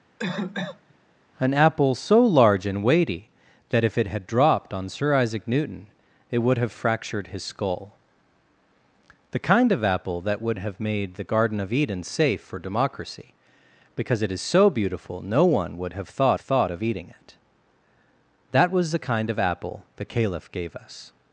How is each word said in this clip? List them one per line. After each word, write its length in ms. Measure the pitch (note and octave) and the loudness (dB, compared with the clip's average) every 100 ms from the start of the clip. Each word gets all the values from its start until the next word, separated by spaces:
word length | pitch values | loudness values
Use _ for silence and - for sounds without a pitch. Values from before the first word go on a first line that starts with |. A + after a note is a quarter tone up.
| _ _ F#3 - F#3+ - F3+ - _ _ _ _ _ _ | _ _ -6 -6 -6 -6 -8 -12 _ _ _ _ _ _
An 120 | C3 | 0
apple 440 | C#3 D#3 - C#3 B2+ | 4 4 4 0 0
so 240 | - A3 | 4 4
large 440 | B3 D#3 A2+ G2 | 6 6 6 6
and 180 | G2 G2 | 0 0
weighty 440 | G#2+ E3 E3 F2 - _ _ _ _ | 2 2 2 -4 -10 _ _ _ _
that 120 | A#2 | 2
if 160 | A2 A#2+ | 2 0
it 80 | G#2 | -2
had 200 | G#2 F#2 | -4 -2
dropped 460 | A2+ D3+ A2 - | 2 4 2 -2
on 160 | F#2+ F#2+ | -8 -8
Sir 260 | - D3 | -4 0
Isaac 340 | C#3 A#2+ A2 A#2 | 2 0 -2 -2
Newton 380 | C3 C#3 F2+ G2+ _ _ _ _ | -2 -2 -10 -16 _ _ _ _
it 80 | A#2+ | 0
would 200 | A#2+ A#2+ | 2 2
have 140 | A#2+ | -2
fractured 560 | - A#2 A2+ - G#2+ F2+ | -2 -2 -2 -4 -8 -8
his 160 | G2 | -12
skull. 540 | - - G2+ F2+ G2+ _ _ _ _ _ _ _ _ _ _ _ _ _ _ | -12 -6 -4 -4 -8 _ _ _ _ _ _ _ _ _ _ _ _ _ _
The 60 | C3 | -6
kind 340 | - G#3 B3 | 2 2 4
of 100 | D#3 | 2
apple 360 | G#2 F#2 - F2 | 2 0 -2 -4
that 200 | F#2+ G#2 | -4 -4
would 160 | A2+ G2+ | -4 -4
have 200 | G#2 F#2 | -6 -4
made 380 | G#2+ G#2+ G2 F2+ | -4 -2 -4 -8
the 80 | |
garden 360 | G2 A2 A2+ G#2+ | -2 0 0 0
of 120 | F#2+ | -2
Eden 300 | B2+ C3+ F#2 | -2 -2 -4
safe 380 | - - D3+ F#2+ | -6 0 0 0
for 180 | - F#2 | -6 -10
democracy, 760 | F#2 G#2+ C3+ - F2 - - _ _ _ _ _ _ | -6 -2 -2 -4 -14 -14 -20 _ _ _ _ _ _
because 280 | - A#2 A#2 | -10 -2 0
it 100 | G2+ | 0
is 80 | F#2 | -2
so 300 | - F3+ G3+ | 0 4 4
beautiful 500 | B2 G2 F2+ - F#2 | 2 -2 -4 -10 -10
no 240 | F#2+ A#2 | -2 2
one 320 | F3+ B2 E2+ F2 | 4 2 -2 -6
would 160 | F2+ | -6
have 160 | G2 F#2 | -6 -10
thought 320 | - C3+ F#2+ | 0 2 2
thought 320 | - C3+ F#2 | 0 0 0
of 120 | F2 | -2
eating 300 | A2+ G2 F2 - | -4 -4 -10 -20
it. 120 | - _ _ _ _ _ _ _ _ _ _ _ _ | -20 _ _ _ _ _ _ _ _ _ _ _ _
That 180 | C3 F3 | 2 4
was 220 | F3+ E3 | 2 0
the 60 | D#3+ | -4
kind 300 | - A2+ A2 | -2 -2 -2
of 100 | A2 | 0
apple 480 | F#2+ E2+ F2+ G2 - - | 0 -2 -8 -10 -16 -12
the 80 | |
Caliph 460 | G2+ A#2+ A2 E2+ - | -6 -2 -2 -2 -8
gave 240 | F#2+ E2+ - | -8 -8 -10
us. 380 | - - - _ _ | -18 -20 -20 _ _